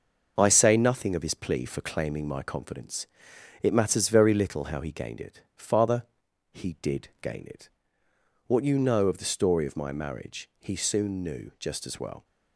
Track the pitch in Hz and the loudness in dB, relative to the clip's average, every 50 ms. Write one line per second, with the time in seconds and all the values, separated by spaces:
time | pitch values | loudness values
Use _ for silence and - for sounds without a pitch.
0 | _ _ _ _ _ _ _ - 101 101 - - - 110 107 113 117 123 127 - | _ _ _ _ _ _ _ 4 6 6 8 8 8 8 6 6 4 2 2 0
1 | - 101 90 82 78 80 - _ - - 87 64 64 - - - - - - 85 | -4 -4 -4 -2 -4 -4 -6 _ -4 -4 -4 -4 -4 -6 -8 -8 -8 -6 -4 -4
2 | 80 76 73 76 76 73 69 67 67 - - 71 60 - - 65 55 50 - - | -4 -2 -4 -4 -4 -4 -6 -6 -6 -6 -8 -8 -8 -8 -12 -12 -12 -10 -10 -10
3 | - _ _ _ - - - - - - - - - 101 90 117 110 - - 113 | -10 _ _ _ -20 -20 -20 -20 -20 -20 -10 -2 0 2 4 4 2 2 0 0
4 | 95 98 110 110 107 110 104 101 101 - - 76 71 73 76 71 78 78 73 - | 0 4 6 6 6 6 4 2 0 -2 -2 -8 -6 -6 -6 -6 -6 -8 -8 -8
5 | 69 55 57 55 - - _ - _ _ _ _ - - 120 107 117 113 120 120 | -10 -8 -8 -12 -12 -16 _ -20 _ _ _ _ -4 0 2 2 4 4 2 -2
6 | - _ _ _ _ _ _ _ _ _ _ - - 92 78 _ - 76 69 67 | -4 _ _ _ _ _ _ _ _ _ _ -10 -8 -8 -8 _ -4 -4 -4 -4
7 | - - _ _ - 60 57 50 - - - _ - _ _ _ _ _ _ _ | -6 -12 _ _ -10 -8 -8 -8 -12 -16 -18 _ -20 _ _ _ _ _ _ _
8 | _ _ _ _ _ _ _ _ _ _ 123 120 139 143 139 139 131 131 117 107 | _ _ _ _ _ _ _ _ _ _ 2 2 4 2 2 2 2 2 2 4
9 | 98 95 82 - - - - - 107 92 87 82 76 69 - 78 73 69 69 76 | 4 2 0 -2 -6 -8 -2 0 2 2 2 2 0 -2 -4 -6 -6 -6 -6 -6
10 | 76 71 65 50 - - - - - _ _ _ - - 98 - - - - 104 | -6 -6 -8 -10 -12 -14 -14 -14 -16 _ _ _ -10 -8 -6 -4 -4 -2 0 0
11 | 104 101 95 92 90 82 69 60 50 50 _ _ - 78 73 - - 62 - - | 0 -2 -4 -4 -6 -6 -8 -8 -12 -14 _ _ -8 -8 -8 -8 -10 -12 -10 -10
12 | 57 50 - - _ _ _ _ _ _ _ | -10 -10 -10 -14 _ _ _ _ _ _ _